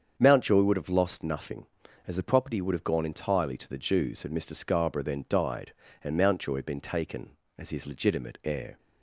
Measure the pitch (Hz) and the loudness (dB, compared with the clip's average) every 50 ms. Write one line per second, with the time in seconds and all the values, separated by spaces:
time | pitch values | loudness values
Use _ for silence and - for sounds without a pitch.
0 | _ _ _ _ 120 139 143 131 - - 107 98 98 101 101 95 78 - 90 92 | _ _ _ _ 8 8 8 8 6 6 6 6 6 4 2 0 0 0 2 2
1 | 90 87 - - - 80 78 71 - - 60 52 50 _ _ _ _ - - _ | 2 2 -2 -6 -4 -4 -4 -4 -6 -10 -12 -12 -12 _ _ _ _ -20 -20 _
2 | _ - 87 92 90 - - 131 131 139 120 98 90 95 90 82 _ - 82 82 | _ -4 -4 -4 0 2 2 2 2 2 -4 -4 -2 -2 -2 -2 _ 0 0 0
3 | 80 80 78 - - - 98 92 80 69 65 - - - 67 67 - - 95 92 | 0 -2 -6 -6 -2 0 0 0 0 -2 -4 -8 -8 -10 -10 -8 -2 0 2 2
4 | 73 60 50 - - 73 78 82 - - - - - - 95 85 85 80 - 73 | 2 0 -4 -8 -8 -4 -4 -4 -4 -4 -6 -6 -2 0 0 2 2 0 -2 -2
5 | 67 73 69 71 67 _ - 92 82 67 58 53 50 - - _ _ - - _ | -4 -4 -4 -6 -4 _ 0 0 0 0 -4 -8 -10 -14 -20 _ _ -20 -20 _
6 | - 73 78 85 92 101 98 - - - 69 67 67 - 73 71 - - - 85 | -6 -2 2 4 4 4 2 0 -2 -4 -4 -4 -4 -6 -6 -6 -6 -4 -4 -4
7 | 82 - - 64 50 - - _ _ _ _ - 78 - 80 71 - 73 69 - | -4 -4 -8 -10 -10 -14 -20 _ _ _ _ -14 -8 -8 -8 -6 -6 -8 -8 0
8 | - 107 85 73 62 58 - - - 76 73 67 57 53 52 _ _ _ _ _ | 0 0 0 0 -8 -8 -14 -8 -6 -6 -4 -4 -6 -10 -14 _ _ _ _ _